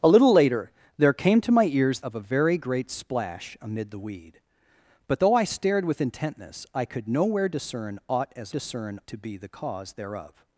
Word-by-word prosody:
A 160 - +9
little 240 +6 +9
later, 130 -5 +4 0.3
there 145 -2 +6
came 205 +9 +4
to 240 - -2
my 230 -2 +7
ears 135 - +1
of - - -10
a 115 - -6
very 145 - +1
great 130 -5 -4
splash - - -6
amid 110 -1 -8
the 105 - -12
weed; 95 -6 -13 0.7
but - - -2
though 195 +5 +5
I 240 - +5
stared 195 -1 0
with 155 -2 -3
intentness, 150 +3 -6
I 130 -2 -2
could 115 -3 -10
nowhere 195 - +1
discern 115 - -6
aught 130 +1 -2
as 115 0 -11
discern 110 -8 -6
to 115 - -13
be 105 -1 -11
the 100 0 -16
cause 95 0 -9
thereof. 105 -1 -12
130 Hz, 195 wpm, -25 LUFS, 110-170 Hz, 0.7 s, A